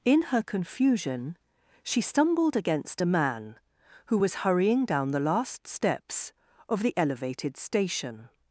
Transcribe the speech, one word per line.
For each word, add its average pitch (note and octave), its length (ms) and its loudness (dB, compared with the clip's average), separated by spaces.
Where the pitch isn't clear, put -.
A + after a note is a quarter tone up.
In D4 300 4
her A#3 80 2
confusion F3 960 -2
she - 160 0
stumbled D#4+ 560 2
against E3+ 460 -2
a F3+ 60 2
man B2 500 0
who G#3+ 120 0
was F#3+ 280 0
hurrying G3+ 400 4
down C#3 260 0
the C#3+ 140 0
last G3 420 -2
steps - 640 -4
of F3+ 140 -2
the A#3+ 120 0
elevated C3+ 640 -2
station. B2+ 720 -4